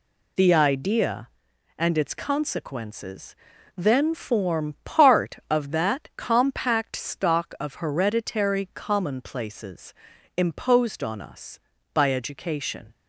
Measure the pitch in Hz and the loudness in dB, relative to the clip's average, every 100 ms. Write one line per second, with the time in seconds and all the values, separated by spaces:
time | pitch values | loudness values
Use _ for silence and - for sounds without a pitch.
0 | _ _ _ - 190 165 147 135 170 226 | _ _ _ 2 6 6 4 2 0 0
1 | 147 104 110 _ _ _ _ - 170 156 | 0 -4 -12 _ _ _ _ -4 0 0
2 | 143 - - 285 302 - - 131 110 - | -2 -6 -4 -2 -2 -6 -6 -8 -8 -10
3 | 95 95 - - - - _ - 185 254 | -12 -12 -16 -20 -20 -20 _ 0 2 4
4 | 311 320 - 220 180 165 151 - - - | 2 -4 -2 0 2 0 -2 -6 -4 6
5 | 285 185 104 - _ 156 143 160 180 262 | 8 6 2 -12 _ -2 0 -2 0 -2
6 | - - - 226 269 - 254 226 220 - | -8 -16 0 2 2 -2 -2 -2 -2 -12
7 | - - 180 165 - - 147 - 160 147 | -10 -2 0 0 -2 -10 -12 -6 -4 0
8 | 196 226 - 220 202 196 190 - - 208 | 2 0 -2 -2 0 -2 -4 -10 -2 -2
9 | 170 131 - 131 110 - 101 90 - _ | 0 -6 -8 -6 -6 -8 -12 -12 -20 _
10 | - - _ - 180 - - 247 233 - | -20 -20 _ -2 -2 -2 4 4 4 -4
11 | 120 110 76 - - - _ _ _ - | -6 -6 -12 -16 -18 -20 _ _ _ 0
12 | 139 131 127 143 175 147 - - 107 _ | 2 0 -4 -8 -6 -6 -6 -10 -14 _